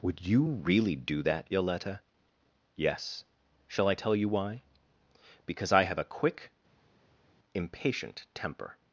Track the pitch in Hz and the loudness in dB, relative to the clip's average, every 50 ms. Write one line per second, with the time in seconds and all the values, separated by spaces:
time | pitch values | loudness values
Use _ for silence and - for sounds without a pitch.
0 | - 90 85 - 87 90 107 127 151 160 147 101 73 - 92 110 113 101 78 67 | -2 -2 -4 -2 0 2 4 4 4 2 -2 -2 2 4 4 6 4 4 0 -2
1 | 62 73 76 76 71 78 80 80 - - 95 95 92 90 87 87 - 98 95 - | -4 -4 -4 0 2 0 0 0 -2 -2 0 0 2 0 -2 -2 -4 -8 -10 -10
2 | _ _ _ _ _ _ _ _ _ _ _ _ _ _ _ - 76 76 71 - | _ _ _ _ _ _ _ _ _ _ _ _ _ _ _ 0 0 0 0 0
3 | - - - - - _ _ _ _ _ _ _ _ _ - - 98 98 98 - | -8 -10 -12 -12 -16 _ _ _ _ _ _ _ _ _ 0 2 2 2 2 2
4 | - 110 107 104 104 104 104 101 98 101 110 127 _ _ _ _ _ _ _ _ | 2 0 2 2 2 2 0 0 -2 -4 -8 -12 _ _ _ _ _ _ _ _
5 | _ _ _ _ - - - _ _ - 85 - 104 - 101 95 92 90 90 90 | _ _ _ _ -20 -20 -20 _ _ -10 -6 -6 0 4 6 6 6 4 -2 -4
6 | 85 _ - - - 165 - - - - _ _ _ _ _ _ _ _ _ _ | -4 _ -4 -2 -2 -2 -2 -4 -20 -20 _ _ _ _ _ _ _ _ _ _
7 | _ _ _ _ _ _ _ _ _ _ _ 98 87 82 - - - 139 - - | _ _ _ _ _ _ _ _ _ _ _ -6 -6 -6 -10 -4 -2 -2 -2 -2
8 | - 57 - - - _ _ - - 82 69 - 50 - - _ _ _ | -8 -10 -12 -18 -20 _ _ -8 -8 -8 -8 -8 -14 -14 -14 _ _ _